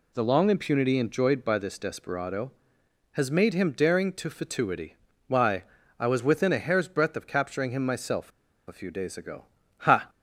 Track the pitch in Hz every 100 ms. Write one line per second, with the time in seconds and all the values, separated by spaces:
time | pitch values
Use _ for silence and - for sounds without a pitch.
0 | _ - 113 139 202 202 - 143 131 131
1 | 113 - 127 139 - 107 95 - 98 -
2 | - 90 90 98 131 _ _ _ _ _
3 | _ - 131 160 220 175 185 123 151 180
4 | 190 185 160 - - - 104 85 80 _
5 | _ _ _ 127 117 95 - _ _ _
6 | 120 127 127 160 190 131 127 185 165 -
7 | 156 - - 143 135 - 131 131 131 123
8 | - 104 - _ _ _ - - 92 95
9 | 87 - 82 71 - _ _ _ - 120
10 | - _